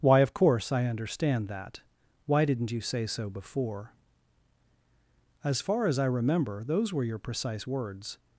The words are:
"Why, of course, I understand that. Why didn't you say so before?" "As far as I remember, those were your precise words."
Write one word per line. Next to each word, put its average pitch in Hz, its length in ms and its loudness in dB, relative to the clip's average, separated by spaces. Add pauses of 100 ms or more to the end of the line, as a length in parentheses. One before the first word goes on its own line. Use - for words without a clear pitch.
"Why, 135 180 8
of 135 140 6
course, 135 380 4
I 123 140 0
understand 113 600 -2
that. 95 340 -12 (440)
Why 147 200 4
didn't 120 260 0
you 117 100 -4
say 113 240 -4
so 107 240 -6
before?" 104 640 -6 (1500)
"As 139 180 0
far 226 240 0
as 139 140 2
I 135 60 2
remember, 127 580 0
those 190 280 -2
were 147 120 -2
your 113 160 -4
precise 117 500 -6
words." 107 500 -6 (220)